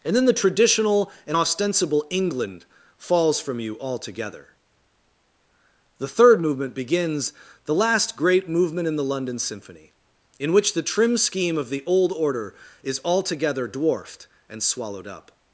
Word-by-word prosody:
And - - -1
then 255 +1 +4
the 245 - +6
traditional 205 0 +3 0.2
and 155 +2 -1
ostensible 165 -2 +1
England 145 - -3 0.3
falls 165 -4 +1
from 130 -4 -6
you 110 -1 -7
altogether. 130 -4 -8 1.5
The 135 - -6
third 230 - +7
movement 140 -5 -3
begins, 150 +1 -2 0.3
the 150 - -1
last 225 0 +2
great 185 0 +2
movement 170 0 -1
in 155 - -2
the 145 - -2
London 135 -2 -4
symphony, 95 -8 -8 0.5
in 150 +5 -2
which 205 0 +5
the 165 - -1
trim 230 +8 +1
scheme 185 -7 +1
of 135 -5 -5
the 140 0 -5
old 185 0 +2
order 130 - -3 0.3
is 135 0 -5
altogether 165 -8 -1
dwarfed 135 - -4 0.2
and 110 -1 -8
swallowed 100 -4 -2
up. - - -16
160 Hz, 145 wpm, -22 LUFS, 135-190 Hz, 1.5 s, third